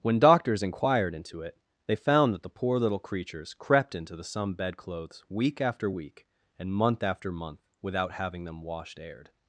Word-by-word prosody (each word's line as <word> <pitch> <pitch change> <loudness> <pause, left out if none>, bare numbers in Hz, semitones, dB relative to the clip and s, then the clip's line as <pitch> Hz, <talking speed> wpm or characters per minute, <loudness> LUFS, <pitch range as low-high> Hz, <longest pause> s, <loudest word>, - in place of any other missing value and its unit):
When 115 0 +2
doctors 135 -7 +7
inquired 100 +1 +1
into 80 +1 -12
it, 85 - -11 0.3
they 110 - +1
found 145 +1 +5
that 95 - -9
the 95 - -12
poor 125 +6 0
little 110 -4 +1
creatures 90 -4 -9
crept 140 -1 +3
into 85 -2 -9
the 85 - -13
some 100 0 -5
bedclothes 90 -3 -8
week 135 +9 -1
after 120 -5 -1
week, 85 -7 -10 0.3
and 95 +1 -7
month 115 +2 +2
after 95 0 -3
month, 80 -3 -10 0.2
without 95 -2 -2
having 90 -2 -7
them 80 -1 -12
washed 80 0 -10
aired. - - -16
95 Hz, 185 wpm, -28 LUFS, 85-115 Hz, 0.3 s, doctors